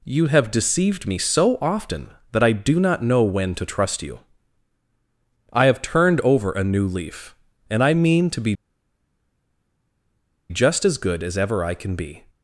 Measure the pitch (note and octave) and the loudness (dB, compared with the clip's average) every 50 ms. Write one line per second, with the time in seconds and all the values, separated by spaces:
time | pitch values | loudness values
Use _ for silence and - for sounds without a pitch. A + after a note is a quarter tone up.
0 | _ - C3 D3+ E3 C#3+ D3 D3+ B2 G#2+ G#2+ A#2 - - - F3 F#3 G3+ G3+ F3+ | _ -2 0 0 2 4 4 2 2 4 0 0 0 0 0 0 0 0 0 -2
1 | - - F#2 F2 - - - D3+ F3 A#3+ B3+ - C#3 D#3 G3 G#3+ - - F2 D2 | -4 -4 -4 -4 -4 -2 0 2 2 2 2 0 -2 -2 -2 -4 -6 -8 -8 -8
2 | B1+ - - - _ _ - A2+ A#2 A#2 A2+ G2+ G#2 C3+ D3+ F3 F#3+ F#3 E3+ - | -10 -14 -20 -20 _ _ 0 2 4 4 2 2 0 0 2 2 2 0 0 -2
3 | A#2 A#2 B2+ B2 A2+ G2+ F#2 G2 F#2+ F#2 F2+ - F2+ - - - G2 F2+ - - | 0 0 2 2 2 2 0 -2 -2 -4 -4 -6 -8 -8 -2 -2 -2 -2 -4 -8
4 | D#2 C#2+ A#1 - _ _ _ _ _ _ _ _ _ _ _ _ _ _ _ _ | -10 -12 -14 -16 _ _ _ _ _ _ _ _ _ _ _ _ _ _ _ _
5 | _ _ _ _ _ _ _ _ _ _ - A#2+ C3 C3+ A#2+ - - - - D#3+ | _ _ _ _ _ _ _ _ _ _ 0 2 4 4 2 2 -4 -2 0 2
6 | F3 F3+ F3 C#3+ - B2+ C#3 B2+ G2+ F#2+ - G2 G2 G2 G2 G2+ G2+ F#2+ F2+ F#2 | 4 4 2 2 4 2 2 2 2 -2 -2 -2 0 0 0 0 0 0 -2 -6
7 | E2 D#2+ - - - - - _ _ _ _ _ _ _ A2 A2 B2+ C#3+ D#3+ E3 | -8 -8 -12 -16 -20 -20 -20 _ _ _ _ _ _ _ 0 2 2 2 4 4
8 | E3 E3 E3 E3+ F3 E3+ - - A2 A2 G#2 - _ _ _ _ _ _ _ _ | 4 4 4 2 2 0 -2 -2 -2 -2 -2 -4 _ _ _ _ _ _ _ _
9 | _ _ _ _ _ _ _ _ _ _ _ _ _ _ _ _ _ _ _ _ | _ _ _ _ _ _ _ _ _ _ _ _ _ _ _ _ _ _ _ _
10 | _ _ _ _ _ _ _ _ _ _ F2 F#2 A#2+ C#3+ - - - G3 D#3 - | _ _ _ _ _ _ _ _ _ _ -2 2 2 2 2 2 0 0 -2 0
11 | - F#2 E2+ E2 E2+ F2+ F2+ G2 G2 G2+ A2+ G2 E2+ F2 F2+ - - G2 F#2 E2+ | -4 -4 -4 -2 -4 -6 -2 -2 -2 -2 -2 -4 -2 -4 -6 -6 -6 -6 -6 -6
12 | E2 D2 D2+ - _ _ _ _ | -6 -10 -12 -20 _ _ _ _